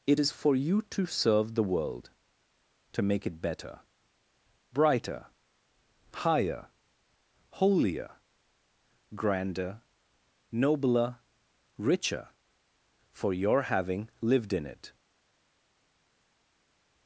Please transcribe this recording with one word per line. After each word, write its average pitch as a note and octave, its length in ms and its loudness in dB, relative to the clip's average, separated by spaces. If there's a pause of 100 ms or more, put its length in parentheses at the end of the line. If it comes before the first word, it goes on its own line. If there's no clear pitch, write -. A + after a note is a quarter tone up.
It C#3+ 120 4
is D3 140 0
for C#3+ 240 2
you D#3 260 2 (100)
to F#3+ 140 0
serve A2 500 0
the A2 120 2
world, D2+ 440 -4 (800)
to - 80 -2
make G2+ 260 0
it E2 140 -8
better, - 400 -8 (920)
brighter, A#2+ 540 0 (880)
higher, G2+ 560 -2 (840)
holier, A2 600 0 (1000)
grander, F#2+ 680 -2 (680)
nobler, B2 680 0 (580)
richer, G#2 520 -2 (840)
for G2+ 220 -2
your G#2 300 2
having G2 460 -2 (120)
lived A2+ 320 2
in D#2+ 120 -2
it. - 280 -16 (2250)